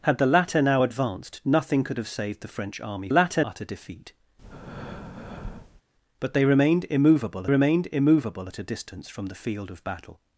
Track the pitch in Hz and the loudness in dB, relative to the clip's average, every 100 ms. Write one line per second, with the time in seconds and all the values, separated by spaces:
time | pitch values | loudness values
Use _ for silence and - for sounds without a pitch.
0 | - 131 131 170 175 160 139 135 127 117 | 0 2 4 4 2 2 2 4 2 0
1 | 127 90 - - 139 156 - 139 131 120 | -4 -4 -12 -6 0 0 2 0 0 -4
2 | 107 - 104 104 - - 101 - 117 101 | -6 -6 -6 -8 -10 -8 -8 -8 -8 -8
3 | 98 151 175 - 123 - 101 95 - 90 | 2 4 4 0 -2 -4 -10 -10 -12 -16
4 | - _ _ _ - - - - - - | -18 _ _ _ -20 -18 -16 -14 -14 -14
5 | - - - - - - - - _ _ | -14 -14 -14 -10 -10 -12 -18 -20 _ _
6 | _ _ 131 139 139 139 143 175 175 139 | _ _ -2 2 6 6 6 2 2 4
7 | 147 156 110 92 95 139 139 170 180 143 | 6 6 2 -4 2 4 4 2 0 2
8 | 139 156 117 95 92 - 98 110 - 92 | 4 4 2 -6 -10 -10 -8 -8 -8 -14
9 | - - 98 - 123 104 95 90 - 90 | -14 -10 -10 -6 -6 -6 -8 -10 -10 -10
10 | - 82 _ | -12 -20 _